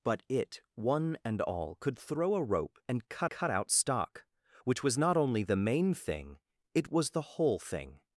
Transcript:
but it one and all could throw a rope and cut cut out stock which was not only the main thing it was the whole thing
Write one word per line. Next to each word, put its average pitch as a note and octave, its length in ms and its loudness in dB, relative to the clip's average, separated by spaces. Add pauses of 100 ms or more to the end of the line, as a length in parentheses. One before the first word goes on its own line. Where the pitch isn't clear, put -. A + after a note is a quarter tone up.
but A2 260 -4
it - 320 -2 (140)
one D3+ 480 0
and A2 180 -2
all E2+ 340 -4
could C3+ 220 -4
throw F3 380 -2
a F#3 80 -2
rope F2+ 440 0
and B2 220 -4
cut - 220 -2
cut E3+ 220 -2
out G2+ 200 0
stock - 540 0 (400)
which B2 180 2
was C3 160 2
not E3+ 180 4
only B2+ 280 2
the G2 120 2
main C#3+ 380 2
thing C#2+ 440 -6 (400)
it D#3 140 0
was D#3+ 180 2
the D#3+ 120 -2
whole C#3+ 360 0
thing C#2+ 440 -8 (160)